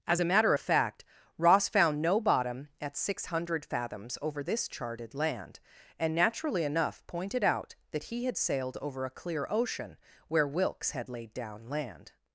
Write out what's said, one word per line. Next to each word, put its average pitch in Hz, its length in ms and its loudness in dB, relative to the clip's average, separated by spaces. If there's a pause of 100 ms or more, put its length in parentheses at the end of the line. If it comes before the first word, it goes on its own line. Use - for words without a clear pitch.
As 170 140 2
a 170 60 4
matter 190 280 6
of 143 80 4
fact, 135 440 2 (340)
Ross 175 320 6
found 156 320 4
no 175 180 4
bottom 139 500 0 (120)
at 147 160 -6
six - 300 -4
hundred 165 380 -2
fathoms 120 560 -4
over 147 220 -4
this 202 240 -2
charted 117 460 -8
land, 131 460 -4 (400)
and 160 160 0
naturally 196 480 2
enough 147 420 0
pointed 196 380 -4
out 135 320 0 (160)
that 147 140 -4
he 240 200 -6
had 240 120 -4
sailed 131 440 -2
over 131 240 -4
a 127 60 -6
clear 160 380 -4
ocean 180 480 -2 (300)
where 156 200 2
Wilkes 147 440 -2
had 123 180 -6
laid 120 260 -8
down 113 340 -8
land. 120 440 -6 (220)